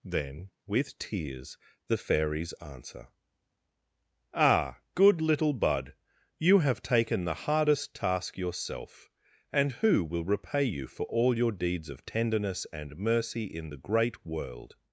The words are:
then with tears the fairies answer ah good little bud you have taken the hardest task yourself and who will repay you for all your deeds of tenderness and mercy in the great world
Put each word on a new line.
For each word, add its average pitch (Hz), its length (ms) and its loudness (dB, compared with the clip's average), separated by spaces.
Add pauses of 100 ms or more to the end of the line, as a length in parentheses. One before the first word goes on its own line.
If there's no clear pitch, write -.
then 80 460 -4 (160)
with 113 320 -2
tears 67 600 -6 (300)
the 113 100 0
fairies 78 560 0
answer 64 560 -14 (1200)
ah 82 460 2 (160)
good 190 260 6
little 156 320 2
bud 73 400 0 (440)
you 185 220 6
have 143 220 2
taken 117 440 2
the 80 200 -2
hardest 151 480 2
task 92 440 -2
yourself 80 720 -8 (420)
and 143 220 0
who 160 300 4
will 82 200 -2
repay 101 400 0
you 73 240 -2
for - 200 -6
all 120 300 2
your 117 140 2
deeds 87 380 -2
of 67 160 -12
tenderness 110 680 -2
and 76 240 -8
mercy 113 460 0
in 80 260 -6
the 71 100 -8
great 113 480 -2
world 65 500 -6 (180)